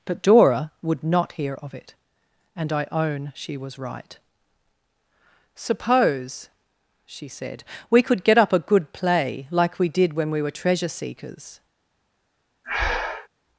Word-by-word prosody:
But 180 - -6
Dora 195 -7 +6
would 160 -2 -3
not 175 +2 0
hear 140 -4 -5
of 140 +1 -14
it, - - -16 0.6
and 160 -2 -5
I 150 -1 -2
own 150 -3 -3
she 145 - -9
was 135 0 -12
right. 130 -2 -11 1.4
'Suppose,' 200 - 0 0.6
she - - -14
said, - - -11 0.3
'we 240 +1 +7
could 240 -6 -1
get 220 +1 +6
up 210 -4 +6
a 180 - +5
good 190 -3 +1
play 165 -7 -1
like 175 0 +1
we 180 -2 +1
did 180 -1 +1
when 155 -1 -3
we 150 -1 -2
were 145 0 -3
Treasure 180 +2 -1
Seekers. 65 - -12
160 Hz, 135 wpm, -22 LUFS, 145-180 Hz, 1.4 s, we